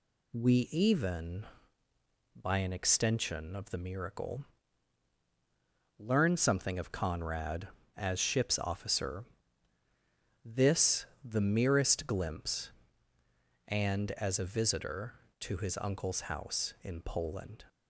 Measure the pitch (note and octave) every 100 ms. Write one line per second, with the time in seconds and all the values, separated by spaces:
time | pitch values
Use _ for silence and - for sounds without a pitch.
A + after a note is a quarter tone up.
0 | _ _ _ A#2+ B2 B2 A#2+ D#3 G#3+ F#3+
1 | F#2+ F2 E2 F#2 - - _ _ _ _
2 | _ _ _ - F#2 G2 F#2+ F#2 - -
3 | A2+ A2+ - D#2+ D#2 G2 F#2+ F2+ F2+ F#2+
4 | F2 - - F#2 - _ _ _ _ _
5 | _ _ _ _ _ _ _ _ _ _
6 | G#2+ C3 E3 F3 - F#2+ - F2+ E2+ -
7 | G2 E2+ E2 D#2+ D#2 E2+ F#2 - _ -
8 | F#2+ F#2 - C3+ A#2+ - - E2+ G#2+ -
9 | C#2 D#2+ B2 _ _ _ _ _ _ _
10 | _ _ _ _ A#2 A2+ C3+ E3 - -
11 | - - B2 G#2+ G2+ G#2+ B2+ C#3 C#3 -
12 | - G2 E2 D#2 - - - - _ _
13 | _ _ _ _ _ _ - G#2 G2+ G2
14 | G#2 - G2+ F#2+ F#2 A2+ A2+ D#2 - E2+
15 | A#2 - - _ - G2 F#2+ F#2+ G#2 F#2+
16 | F#2+ - - D#2 - - - - - E2
17 | - F2 E2 F#2+ - A2 - _